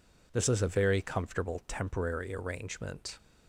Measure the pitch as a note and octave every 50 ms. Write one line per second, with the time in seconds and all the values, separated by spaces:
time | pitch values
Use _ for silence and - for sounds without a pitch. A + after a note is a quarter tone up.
0 | _ _ - - - _ - A#2+ - - B2 G#2 G2+ F2 - G2+ G2 G2 G2 G2
1 | - - - G2+ F2+ - - - F#2 F2 E2 F2+ - - - - G2+ F#2 - G2+
2 | F2 E2+ E2 E2 F2+ F#2 F#2+ F#2 F#2 F2+ F2 - G2+ F#2+ - - - - F#2 -
3 | _ - - - - _ _ _ _